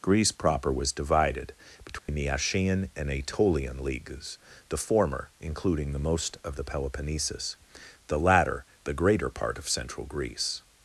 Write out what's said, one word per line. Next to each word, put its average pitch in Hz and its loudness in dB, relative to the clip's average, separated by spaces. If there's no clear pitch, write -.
GREECE 104 6
proper 71 0
was 65 0
divided 73 2
between - -6
the 71 -2
ACHAEAN 95 0
and 71 -2
AETOLIAN 69 2
LEAGUES, 67 -8
the 80 -2
former 80 2
including 78 -2
the 69 -2
most 82 0
of 76 -6
the - -8
Peloponnesus, - -6
the 76 -2
latter 80 4
the 73 -4
greater 85 2
part - -4
of - -10
Central - -6
Greece. - -6